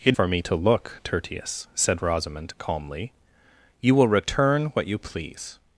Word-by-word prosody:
"It 130 Hz, -1 st, +5 dB
for 110 Hz, -8 st, +2 dB
me 90 Hz, -1 st, 0 dB
to -, -, -1 dB
look, 110 Hz, +5 st, +1 dB
Tertius," -, -, -5 dB
said -, -, +3 dB
Rosamond, 80 Hz, -2 st, -4 dB
calmly; 75 Hz, -2 st, -7 dB, 0.7 s
"you 130 Hz, +1 st, +5 dB
will 135 Hz, -2 st, +7 dB
return 140 Hz, +8 st, +3 dB
what 145 Hz, -, -2 dB
you 105 Hz, +2 st, -2 dB
please." 80 Hz, -6 st, -11 dB
100 Hz, 155 wpm, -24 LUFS, 80-130 Hz, 0.7 s, will